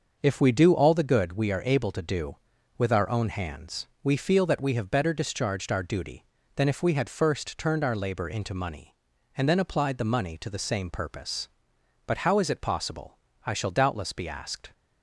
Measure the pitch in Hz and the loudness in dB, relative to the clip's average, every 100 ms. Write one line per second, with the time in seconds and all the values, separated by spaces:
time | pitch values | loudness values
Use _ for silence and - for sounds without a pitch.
0 | _ _ 143 - 139 113 170 160 147 165 | _ _ 0 6 4 8 6 8 6 4
1 | 135 127 87 92 107 95 123 135 110 95 | 4 2 2 0 0 0 2 2 0 -4
2 | 85 92 73 - _ _ _ - 120 110 | -4 -2 -4 -8 _ _ _ -2 4 4
3 | 98 120 110 101 85 69 78 - - _ | 4 0 0 -2 -6 -8 -12 -12 -12 _
4 | 139 143 - 190 175 135 135 120 95 139 | -2 0 4 4 4 2 0 -2 0 0
5 | 160 156 147 - 113 98 - 101 90 98 | 2 -2 -4 -2 -2 -2 -2 -2 0 -4
6 | 65 64 _ _ _ - 143 - 175 147 | -4 -12 _ _ _ 0 0 2 0 0
7 | 117 - 160 139 - - 160 156 139 110 | -2 0 0 2 -6 -6 -2 0 0 -2
8 | 98 95 85 104 101 95 87 76 - _ | -4 -4 -4 -4 -4 -4 -6 -8 -16 _
9 | _ _ _ - 135 180 185 156 143 131 | _ _ _ -2 2 2 0 -2 -2 -2
10 | 110 123 90 80 107 98 - 107 90 - | 0 0 -2 -8 -8 -8 -4 -4 -4 -6
11 | 76 - - - - _ _ _ _ _ | -8 -8 -8 -8 -10 _ _ _ _ _
12 | - 117 165 208 175 120 - 87 - 82 | -6 -2 2 2 2 -2 -2 -2 -4 -10
13 | - _ _ _ - 104 98 90 135 107 | -14 _ _ _ -6 -4 -2 2 2 0
14 | 92 - 82 71 - - - _ _ _ | -8 -8 -8 -8 -10 -14 -14 _ _ _